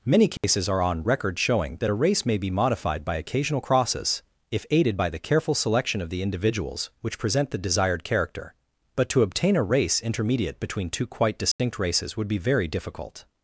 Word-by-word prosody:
Many 215 +1 +6
cases 100 - +1
are 95 -2 +1
on 90 -3 0
record - - 0
showing - - +1
that 110 - 0
a - - +2
race 165 - +2
may 115 -3 +1
be 100 -1 -4
modified 90 - 0
by 85 - -2
occasional 135 - -2
crosses 130 -2 +1 0.3
if - - -4
aided 150 - +3
by 90 -3 +1
the 80 - -9
careful 155 0 +1
selection 115 -3 +1
of 85 - -7
the 90 0 -4
individuals 100 +1 -2
which - - -6
present 140 0 0
the 95 - -6
desired 90 -2 +2
character; - - -3 0.4
but - - +2
to - - +5
obtain 180 - +2
a 170 - +3
race 130 +3 +2
intermediate 115 +2 -2
between 95 -5 -5
two 125 - -2
quite 110 -1 -1
distinct 110 +4 0
races 90 +3 0
would 110 -1 -3
be 105 0 -1
very 125 -1 +1
difficult. 75 - -9
110 Hz, 195 wpm, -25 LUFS, 90-130 Hz, 0.4 s, Many